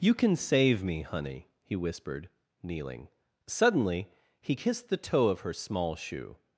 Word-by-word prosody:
"You 225 +5 +8
can 235 -6 +4
save 135 - +4
me, 85 -4 -3
honey," 65 -1 -7 0.2
he 100 - -4
whispered, 85 -3 -6 0.3
kneeling 75 -8 -8 0.4
suddenly, 90 +2 +3 0.3
he 145 - -1
kissed 240 - -2
the 190 - +1
toe - - +3
of - - -1
her - - -5
small 85 -3 -3
shoe. - - -9
90 Hz, 155 wpm, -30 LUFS, -, 0.4 s, You